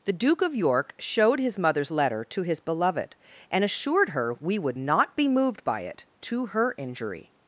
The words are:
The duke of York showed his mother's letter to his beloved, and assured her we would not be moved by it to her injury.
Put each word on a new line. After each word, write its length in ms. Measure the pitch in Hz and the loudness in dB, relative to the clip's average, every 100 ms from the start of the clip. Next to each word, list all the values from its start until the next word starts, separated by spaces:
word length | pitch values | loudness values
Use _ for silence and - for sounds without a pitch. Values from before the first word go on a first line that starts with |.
The 100 | - | -4
duke 280 | 175 254 320 | 0 0 2
of 140 | 359 | 0
York 400 | 269 160 127 - - | 2 2 2 0 -8
showed 420 | - - 220 277 | -4 4 4 4
his 200 | 262 196 | -2 0
mother's 320 | 170 147 143 | 0 0 0
letter 320 | 156 139 110 | 2 2 0
to 180 | 117 - | -4 -4
his 180 | 175 156 | -2 -2
beloved, 560 | - 165 180 156 90 - - - - | -2 0 0 0 -8 -14 -20 -20 -4
and 120 | 190 | 0
assured 460 | 202 - 277 349 359 | 2 0 2 2 2
her 260 | 139 117 120 | 0 -2 -2
we 180 | 156 208 | -2 0
would 220 | 147 123 | -2 -2
not 400 | 135 160 277 - | 0 2 2 0
be 100 | 285 | 2
moved 380 | 262 262 208 | 4 2 0
by 160 | - 107 | -4 -4
it 240 | 90 - - _ | -6 -12 -18 _
to 260 | - 240 240 | -6 -4 -2
her 260 | 214 247 - | -2 -2 -2
injury. 560 | 131 123 110 87 - _ | -10 -6 -8 -8 -14 _